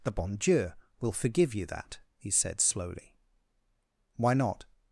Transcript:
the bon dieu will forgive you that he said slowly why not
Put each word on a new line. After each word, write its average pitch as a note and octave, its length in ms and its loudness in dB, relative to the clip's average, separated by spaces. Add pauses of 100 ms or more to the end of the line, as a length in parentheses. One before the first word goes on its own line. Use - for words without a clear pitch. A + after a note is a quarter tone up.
the A2+ 80 0
bon G2 260 -4
dieu A2+ 340 2 (280)
will A#2 120 0
forgive C3 420 2
you G2+ 140 -4
that - 320 -10 (180)
he G#2 120 -12
said - 300 0
slowly - 580 -4 (1000)
why A#2+ 180 4
not B2+ 320 0 (260)